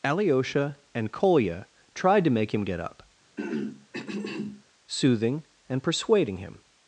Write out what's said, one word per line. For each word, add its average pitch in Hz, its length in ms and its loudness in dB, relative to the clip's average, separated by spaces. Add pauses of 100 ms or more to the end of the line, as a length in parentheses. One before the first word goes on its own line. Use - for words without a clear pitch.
Alyosha 143 720 2 (180)
and 113 160 -2
Kolya 113 560 2 (260)
tried 190 300 4
to 160 80 4
make 107 220 2
him 104 100 0
get 92 160 -4
up, - 240 -10 (1800)
soothing 127 580 0 (240)
and 131 140 -4
persuading 160 540 0
him. - 240 -14 (260)